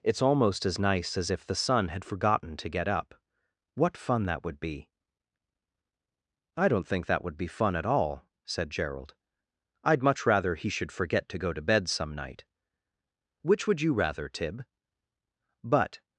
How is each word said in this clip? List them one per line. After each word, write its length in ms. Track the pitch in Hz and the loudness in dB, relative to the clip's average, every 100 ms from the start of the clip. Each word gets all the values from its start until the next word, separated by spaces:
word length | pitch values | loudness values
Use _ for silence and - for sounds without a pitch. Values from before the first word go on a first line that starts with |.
It's 180 | 110 - | 0 2
almost 440 | 131 143 110 - | 4 6 4 2
as 140 | 95 85 | -2 0
nice 360 | 98 95 - | 2 0 -2
as 140 | 95 87 | -4 -2
if 160 | 90 | -4
the 100 | - | -4
sun 340 | 95 - 123 90 | -4 0 0 0
had 160 | 87 | -6
forgotten 520 | - 98 107 107 85 78 | -8 -2 0 0 -2 -10
to 120 | 87 | -6
get 180 | 87 85 | -4 0
up 280 | 92 - - _ _ _ _ _ | -2 -4 -20 _ _ _ _ _
what 220 | - 175 | -2 -2
fun 300 | - - 120 | 0 -2 0
that 180 | 95 82 | 0 -2
would 160 | 85 73 | -6 -6
be!" 300 | 82 71 - _ _ _ _ _ _ _ _ _ _ _ _ _ _ _ _ - | -8 -8 -14 _ _ _ _ _ _ _ _ _ _ _ _ _ _ _ _ 0
"I 100 | 190 | 2
don't 180 | 107 | 2
think 200 | 85 92 | 0 -4
that 180 | 82 85 | 0 -2
would 140 | 87 78 | -2 -6
be 220 | 87 - | -8 0
fun 160 | 107 | 0
at 100 | 87 | 0
all," 420 | 98 139 78 69 _ _ | 0 0 0 -4 _ _
said 260 | - - 78 | -10 -6 -6
Gerald. 440 | - 78 67 65 _ _ _ _ _ _ _ | -4 -4 -6 -12 _ _ _ _ _ _ _
"I'd 200 | 151 151 | 2 4
much 220 | 135 131 | 4 4
rather 300 | - 101 90 | 4 4 4
he 120 | 82 104 | 0 -2
should 240 | - 82 | -2 -6
forget 380 | - 87 107 - | -2 0 0 -2
to 100 | 87 | -4
go 140 | 90 | -4
to 80 | 78 | -2
bed 260 | 78 110 87 | 2 2 2
some 260 | - 76 | -4 -4
night. 300 | 73 69 - _ _ _ _ _ _ _ _ _ _ | -6 -10 -14 _ _ _ _ _ _ _ _ _ _
Which 260 | 151 208 - | 0 2 2
would 120 | 165 | 2
you 120 | 160 | 2
rather, 340 | 113 80 76 71 | 2 0 -2 -8
Tib?" 360 | - 80 113 - _ _ _ _ _ _ _ _ _ | -6 -6 -6 -16 _ _ _ _ _ _ _ _ _
But 380 | 117 139 87 - _ | 0 0 0 -6 _